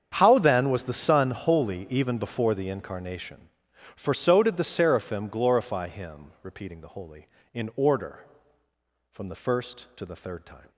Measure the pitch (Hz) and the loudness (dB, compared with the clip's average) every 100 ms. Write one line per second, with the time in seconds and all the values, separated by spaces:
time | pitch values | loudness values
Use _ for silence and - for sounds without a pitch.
0 | _ - 202 254 160 123 135 123 - 117 | _ 4 6 8 6 4 4 0 -2 -2
1 | - 151 131 120 - 165 113 90 95 127 | 4 4 4 -2 0 2 2 -4 -2 -2
2 | 127 120 104 - 113 98 95 95 - 92 | -2 -2 -4 0 0 0 -4 -8 -8 -10
3 | 90 90 - - - _ _ _ - - | -8 -10 -12 -18 -20 _ _ _ -20 -6
4 | - 131 - 185 226 175 165 - 165 123 | -2 0 4 4 4 0 -4 0 2 2
5 | - 104 104 110 123 123 - 95 87 98 | -2 -8 -6 -2 2 2 0 -6 -6 -10
6 | 87 73 73 _ 95 - 98 82 76 98 | -14 -14 -20 _ -16 -12 -14 -14 -16 -16
7 | 85 78 - _ _ 120 110 - 139 131 | -16 -18 -20 _ _ -8 -8 0 0 0
8 | 85 - - _ _ _ _ _ _ _ | -4 -14 -20 _ _ _ _ _ _ _
9 | _ - 98 85 - 123 120 - - - | _ -14 -12 -8 -4 -4 -4 -18 -20 -16
10 | 87 87 92 87 - 67 - | -14 -12 -12 -14 -16 -20 -20